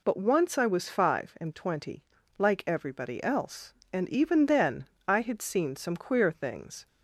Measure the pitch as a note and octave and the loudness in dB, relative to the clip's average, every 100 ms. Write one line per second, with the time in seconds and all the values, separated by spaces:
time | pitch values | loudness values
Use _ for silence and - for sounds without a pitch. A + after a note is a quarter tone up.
0 | - - G3+ D4 F4 - A#3+ F3+ - - | 0 0 2 4 2 2 2 0 -2 2
1 | F3 B2+ - - E3 - F#3+ D#3 - C#3 | 4 2 -4 -8 -10 -6 -4 -4 -6 -12
2 | _ _ _ - G3+ G3 - E3 C#3 C3 | _ _ _ 0 0 2 -2 -2 -4 -8
3 | B2 A#2+ - B3+ - - - _ _ F#3 | -8 -4 -2 -2 -4 -12 -18 _ _ -4
4 | F#3 A#3+ D4+ D#4+ C#4+ D4 D#3 C3 C3+ _ | -2 0 2 4 4 4 2 -2 -12 _
5 | - G3+ A#3 A3+ - G3 D3+ C3+ - F3 | 0 0 0 -6 -2 -2 -2 -4 -6 -8
6 | - B3+ F#3+ - C3 E2+ - - - _ | 0 2 2 2 -8 -8 -14 -16 -20 _